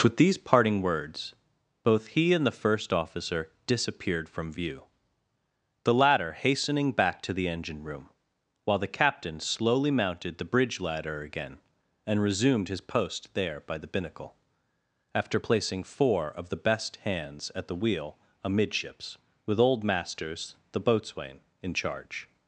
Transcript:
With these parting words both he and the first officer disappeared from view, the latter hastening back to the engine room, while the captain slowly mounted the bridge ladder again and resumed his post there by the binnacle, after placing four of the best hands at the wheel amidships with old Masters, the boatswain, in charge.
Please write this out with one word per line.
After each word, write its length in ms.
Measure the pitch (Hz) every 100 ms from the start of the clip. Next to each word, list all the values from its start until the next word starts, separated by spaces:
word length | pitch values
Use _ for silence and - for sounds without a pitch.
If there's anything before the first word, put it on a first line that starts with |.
With 160 | 117 -
these 220 | 170 185
parting 420 | - 127 113 101
words 540 | 92 80 73 - - _ _ _ _ _
both 240 | 120 110 -
he 260 | 156 165
and 120 | 175
the 120 | 131 -
first 340 | 107 107 -
officer 600 | 90 80 87 - 85 80 _ -
disappeared 640 | 120 - - - 82 78
from 220 | - 82
view, 340 | 78 82 67 - _ _ _ _ _ _ _ _ _
the 100 | -
latter 380 | 120 139 135 85
hastening 600 | 82 131 139 - 147 143
back 300 | 113 92 -
to 120 | -
the 140 | 95 90
engine 360 | 85 80 76
room, 260 | 76 71 67 _ _ _ _ _
while 140 | - 101
the 180 | 98 -
captain 420 | 147 - 87 78
slowly 520 | - - 113 127 143
mounted 480 | 135 98 87 87 80
the 120 | 87
bridge 280 | 123 127 -
ladder 420 | 87 80 78 76
again 380 | 73 - - - _ _ _ _
and 160 | - 104
resumed 480 | 104 98 131 120 92
his 140 | 92
post 500 | - 123 90 - -
there 240 | 107 90 71
by 180 | - 80
the 100 | 78
binnacle, 460 | 98 85 - 65 _ _ _ _ _ _ _ _
after 260 | 113 - 107
placing 460 | - 113 - 92
four 480 | 90 - 139 95 76
of 180 | 80 87
the 140 | 82
best 320 | 110 110 - -
hands 480 | 107 90 73 73 -
at 140 | 95 -
the 80 |
wheel 420 | 87 113 87 76 - _ _
amidships 720 | 98 101 104 - - - - - _ _
with 140 | - 104
old 240 | 123 123
Masters, 720 | 107 92 85 - 80 82 - - _
the 100 | 104
boatswain, 600 | 104 110 - - 69 69 _ _
in 120 | 92
charge. 560 | 82 87 69 - - - _